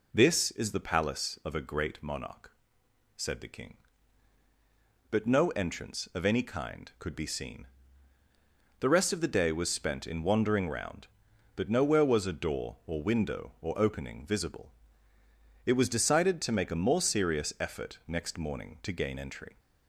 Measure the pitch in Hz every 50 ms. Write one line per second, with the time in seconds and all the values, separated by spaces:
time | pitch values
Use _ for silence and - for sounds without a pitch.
0 | _ _ - 104 123 165 170 - - - - - 117 104 101 95 - - 85 82
1 | 80 73 69 - - - - - _ 78 73 80 65 - 73 76 76 76 - -
2 | - 73 73 67 57 50 - - - - _ _ _ _ _ _ _ _ _ _
3 | _ _ _ - - - 69 57 57 57 - - 58 50 - _ _ _ _ _
4 | _ _ _ _ _ _ _ _ _ _ _ _ _ _ _ _ _ _ _ _
5 | _ _ - 107 104 117 127 143 170 175 - - 92 82 - - 58 - - -
6 | - - - 90 85 101 110 123 123 - - 80 65 55 50 50 - - _ _
7 | - 90 78 - 78 76 - - - 62 53 - - - _ - - - - -
8 | - _ _ _ _ _ _ _ _ _ _ _ _ _ _ _ - 131 156 180
9 | 185 - - 170 165 160 - 101 85 82 80 80 87 - - - - 80 71 65
10 | - - 80 82 80 90 107 110 107 107 107 101 95 82 69 57 50 50 50 -
11 | - - _ _ _ _ _ _ _ _ _ - 92 92 113 123 143 143 156 156
12 | 151 135 120 110 92 95 82 69 - 82 71 65 60 58 55 _ _ - 80 76
13 | 73 101 117 117 98 80 67 50 50 - - _ - 82 - - 107 107 - -
14 | 69 58 57 58 71 - 104 101 87 78 - - - - _ _ - _ _ _
15 | _ _ _ _ _ _ _ _ _ - - - _ 120 127 123 127 127 117 113
16 | - - 147 160 180 190 185 156 - - 113 101 90 - 85 82 90 117 156 180
17 | 170 - - 107 95 85 80 76 73 - - _ - - - - - - - -
18 | _ - 82 82 - - - 85 80 76 71 60 50 50 - 78 - - 90 -
19 | 78 69 65 65 69 67 - - - - - _ _ _ _ _ _